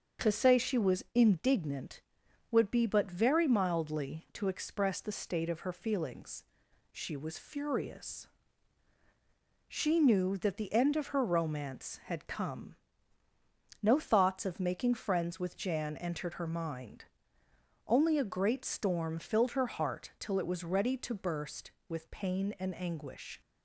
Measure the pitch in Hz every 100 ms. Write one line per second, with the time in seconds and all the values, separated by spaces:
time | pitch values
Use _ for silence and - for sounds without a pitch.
0 | _ - 220 - 254 254 - 247 196 185
1 | - 240 226 175 254 254 156 139 131 -
2 | _ _ _ _ _ 226 214 240 233 214
3 | 196 175 233 320 330 220 185 170 156 151
4 | 139 160 _ - 196 185 - - 196 190
5 | - - - 170 165 160 - - 220 202
6 | 139 - - - _ _ _ _ _ -
7 | - 143 156 - - 285 294 240 147 -
8 | - - - _ _ _ _ _ _ _
9 | _ _ _ _ _ _ _ - 302 330
10 | 285 196 185 190 208 - 214 226 277 302
11 | 277 277 220 170 160 151 143 135 - -
12 | - 170 - - 180 131 - 160 _ _
13 | _ _ _ _ _ _ _ - 202 294
14 | - 208 185 - 190 175 180 185 247 240
15 | - 180 170 - 180 - 190 156 151 156
16 | 175 170 175 - 165 165 165 127 117 -
17 | - _ _ _ _ _ _ _ - 254
18 | 330 302 214 185 196 262 - - 196 170
19 | 160 165 - 220 247 269 254 - 147 117
20 | - _ - 196 160 175 170 190 214 262
21 | - 214 185 151 147 - - _ _ 165
22 | - - 185 185 196 - 190 175 180 160
23 | 147 - - - _ _